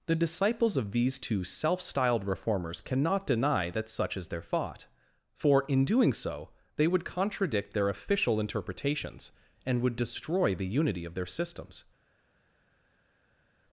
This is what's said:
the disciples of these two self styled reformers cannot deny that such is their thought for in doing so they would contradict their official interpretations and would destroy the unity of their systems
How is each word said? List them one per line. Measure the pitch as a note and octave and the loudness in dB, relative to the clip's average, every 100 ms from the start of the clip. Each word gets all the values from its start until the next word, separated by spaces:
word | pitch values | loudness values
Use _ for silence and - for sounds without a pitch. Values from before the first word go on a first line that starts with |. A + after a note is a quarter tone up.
| - | 0
the | |
disciples | E3 E3 - G3+ A#3+ A#3 D3+ | 0 0 2 0 2 2 2
of | G#2 | 0
these | A#2 B2 - | 0 0 0
two | - G#2 | 0 0
self | F2+ - D#3 F3+ | 2 0 0 0
styled | - - B2+ A#2+ | -2 0 2 2
reformers | G2+ F#2+ - G2 E2+ E2+ | 0 -2 0 0 -2 -8
cannot | - C3 D#3 F#3+ - | -2 0 2 0 0
deny | A#2 C3+ A#2+ F2 | 0 2 0 0
that | G2 A2 | -4 -4
such | - G#2 G2 | -2 -2 -4
is | E2+ | -6
their | E2+ | -8
thought | - E3+ G2 - - _ _ _ _ | -2 -2 -2 -8 -20 _ _ _ _
for | _ D3 C#3 C#3 | _ 4 4 4
in | C3+ | 2
doing | C3+ A#3 F#3 | 4 4 4
so | - E2+ D2 D#2 _ _ | 2 -4 -6 -10 _ _
they | - D#3 | 0 2
would | F3+ | 2
contradict | - - G#3 - F3 G#2+ - | -2 -2 -4 -2 0 0 0
their | G#2 G2+ | 0 0
official | G2 - G2+ - G#2+ | -2 -2 0 2 0
interpretations | G#2 G#2+ F#2 F#2 C#3 D3 - - - - _ _ | 0 -4 -4 -4 -2 -2 -6 -10 -14 -14 _ _
and | - B2 | -2 0
would | B2 | 0
destroy | A#2 A#2 - - F3+ C#3+ | 0 -4 -4 -2 2 2
the | F2+ | 2
unity | F#2+ A#2+ D#3 F2+ | 0 0 0 -2
of | E2 | -6
their | F2 F2+ | -6 -4
systems | - E3+ - - - - _ _ _ _ _ _ _ _ _ _ _ _ _ _ _ _ _ _ | -4 -4 -6 -10 -10 -10 _ _ _ _ _ _ _ _ _ _ _ _ _ _ _ _ _ _